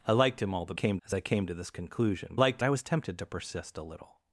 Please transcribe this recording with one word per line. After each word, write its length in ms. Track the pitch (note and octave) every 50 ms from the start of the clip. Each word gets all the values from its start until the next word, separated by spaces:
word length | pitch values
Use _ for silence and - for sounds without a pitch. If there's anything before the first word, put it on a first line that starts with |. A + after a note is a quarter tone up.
| _
I 60 | - A2
liked 280 | A#2 C3 C3+ B2+ -
him 120 | A2+ G2 F#2+
all 120 | F2 E2+
the 80 | F2+
came 260 | F2+ - - G#2+ G2+ F2+ _
as 80 | -
I 80 | G2 F#2+
came 260 | - - - G#2 G2
to 80 | F2 F2
this 160 | F2 F2 -
conclusion, 640 | - - F2 - - - A#2 G#2+ F#2+ - - - F2
liked 280 | - C3 C3 C3 - A#2+
I 80 | C3+
was 100 | C#3 C3+
tempted 380 | - - E3+ D#3+ - - F2+ F2
to 60 | -
persist 520 | - - F2 - - - F2+ - - _
a 60 | D#2+ D#2
little. 360 | D#2+ D#2+ - - - - _ _ _